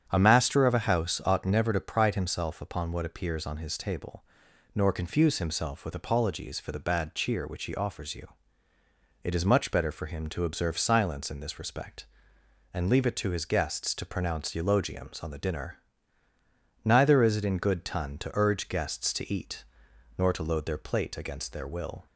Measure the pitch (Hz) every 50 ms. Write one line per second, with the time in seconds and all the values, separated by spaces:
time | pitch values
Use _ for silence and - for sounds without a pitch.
0 | _ - - 92 95 107 117 127 - - - 143 135 127 117 117 - 110 92 85
1 | 82 87 - - - - 95 92 - 95 98 110 113 113 101 95 - - - 113
2 | 110 107 98 - 92 87 - - 85 80 - - 85 - - 90 85 85 85 87
3 | 85 82 _ - 90 85 80 80 78 78 76 78 82 76 - - - 104 92 78
4 | - - - - _ _ _ _ _ _ _ _ _ _ _ 104 98 98 - -
5 | 90 - - 147 160 156 - - 90 80 - - 82 73 71 - - 82 85 87
6 | - - 117 120 117 101 78 - - - - - - - - 76 - - 87 85
7 | 80 80 _ - - - 117 92 73 73 76 - - - - - 101 101 - -
8 | 76 - - - - - - _ _ _ _ _ _ _ _ _ _ _ _ _
9 | _ _ _ _ _ - 87 87 85 95 117 139 - - - 90 80 78 - -
10 | - 76 80 80 80 80 - 87 87 82 80 - 87 85 80 - - - 113 113
11 | 104 87 73 71 - - 76 71 73 71 - - - - - 85 78 - - -
12 | - _ _ _ _ _ _ _ _ _ _ _ _ _ - 90 90 95 120 135
13 | 123 127 - - - 101 87 82 - _ 110 101 82 - - - - - - -
14 | 92 - - 95 90 87 82 78 76 - - 82 82 98 101 101 85 - - -
15 | - - - - - 80 73 71 - 92 85 71 65 - - _ _ _ _ _
16 | _ _ _ _ _ _ _ _ _ _ _ _ _ _ _ _ _ 110 113 127
17 | 139 139 147 135 120 113 107 110 101 101 95 90 - 101 95 85 - - - 87
18 | 73 69 69 76 - 78 - 104 104 104 104 95 - - - 87 76 - - -
19 | - - - - - - 101 95 - - - - - - _ - - _ - -
20 | _ - - - 92 92 90 - 82 78 80 78 76 - 78 71 _ - - 110
21 | 87 - - - 78 - 69 69 - - - 78 67 71 78 87 80 - - -
22 | - _ _